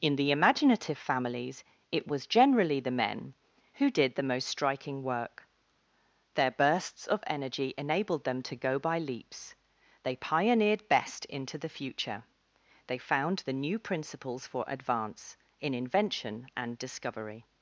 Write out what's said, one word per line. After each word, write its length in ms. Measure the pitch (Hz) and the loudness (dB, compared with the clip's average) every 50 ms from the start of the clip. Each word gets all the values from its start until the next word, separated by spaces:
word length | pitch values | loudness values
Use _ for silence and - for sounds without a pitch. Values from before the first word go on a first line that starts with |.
In 140 | - 151 143 | 2 2 2
the 160 | 139 143 143 | 2 2 2
imaginative 640 | 143 147 170 220 277 - - 269 233 - - - 147 | 4 6 6 4 4 6 6 4 4 4 2 -6 -6
families 640 | - - - 135 127 127 120 120 123 123 131 135 - - _ _ _ _ _ | -4 -2 -2 -2 0 0 -2 -4 -4 -6 -8 -10 -12 -18 _ _ _ _ _
it 160 | - 160 - | -4 -4 -2
was 180 | - 147 139 - | -2 -4 -4 -4
generally 540 | _ - 226 254 277 262 233 185 156 147 135 | _ 6 6 8 8 8 6 4 4 2 0
the 180 | 123 131 127 | 0 0 0
men 380 | 123 110 101 107 113 127 135 - _ _ _ _ _ _ _ _ | 2 0 0 0 -6 -10 -12 -14 _ _ _ _ _ _ _ _
who 160 | - 277 285 | 0 0 2
did 240 | - 160 139 131 120 | 4 4 4 4 2
the 140 | - 139 131 | -2 0 0
most 180 | 127 127 - | 0 -2 -2
striking 560 | - - - 147 139 139 135 - 151 139 135 | -6 -4 0 0 0 0 -2 -6 -8 -8 -4
work. 460 | 131 131 123 120 117 - _ - - _ _ _ _ _ _ _ _ _ _ _ _ _ _ _ _ _ _ | -4 -2 -2 -2 -4 -6 _ -18 -20 _ _ _ _ _ _ _ _ _ _ _ _ _ _ _ _ _ _
Their 180 | - 139 131 | 2 2 2
bursts 560 | 123 - 143 143 160 185 - - _ - - - | 4 4 4 6 6 2 0 -6 _ -14 -2 -2
of 160 | - 208 - | -2 -2 -2
energy 480 | - 156 143 135 131 - - 135 135 - | -6 -6 -4 -4 -6 -2 -2 -2 -2 -2
enabled 460 | - 147 147 156 185 214 - 175 143 | -6 -2 0 0 0 0 0 -2 -2
them 200 | - 135 127 127 127 | 0 -2 -2 -2 -4
to 100 | - 135 | -8 -8
go 240 | 120 - 131 131 139 | -2 -2 0 0 0
by 220 | 135 165 165 170 | 0 -2 -2 -2
leaps. 560 | 160 139 123 110 - _ - - - - - _ _ _ _ _ _ _ _ _ _ | -2 -4 -6 -8 -10 _ -16 -16 -16 -16 -20 _ _ _ _ _ _ _ _ _ _
They 100 | 131 127 | -4 -4
pioneered 760 | - - - 156 160 190 233 247 226 208 208 214 208 - _ | -4 -4 0 0 2 4 4 4 4 4 4 2 0 2 _
best 360 | - - - - - - - | 2 2 2 0 -10 -12 -12
into 340 | - - 139 135 - - 147 | -8 -8 -8 -8 -6 -8 -8
the 140 | 160 156 | -8 -8
future; 500 | - - 143 131 - - - 123 107 104 113 _ _ _ _ _ _ _ _ _ _ _ _ | -8 -8 -8 -8 -6 -6 -6 -4 -6 -8 -8 _ _ _ _ _ _ _ _ _ _ _ _
they 120 | - 127 127 | -6 -6 -6
found 420 | - - 151 135 139 165 196 185 | 0 0 2 2 2 2 0 -2
the 120 | - - | -2 -4
new 280 | 131 135 139 151 196 226 | -2 -2 0 -2 -2 -4
principles 680 | - - 190 160 151 - - - - 135 120 131 - | -2 -2 -2 -2 -2 -6 -12 -10 -6 -6 -6 -6 -8
for 180 | - - 131 120 - | -6 -4 -4 -4 -4
advance 680 | 139 131 127 - 123 113 110 107 - - - - - _ _ _ _ _ | -6 -6 -2 0 0 0 0 -4 -8 -12 -18 -20 -20 _ _ _ _ _
in 140 | - 147 131 | -4 -4 -2
invention 720 | 123 127 127 - 202 208 202 - - - 117 107 117 127 - _ | -2 -4 0 2 2 2 2 -2 -4 -6 -8 -8 -8 -12 -10 _
and 220 | - 123 117 120 - | -6 -6 -6 -6 -6
discovery. 680 | 127 131 - - - 123 113 113 110 107 107 113 120 _ _ _ | -8 -10 -10 -8 -8 -8 -6 -6 -10 -10 -10 -14 -18 _ _ _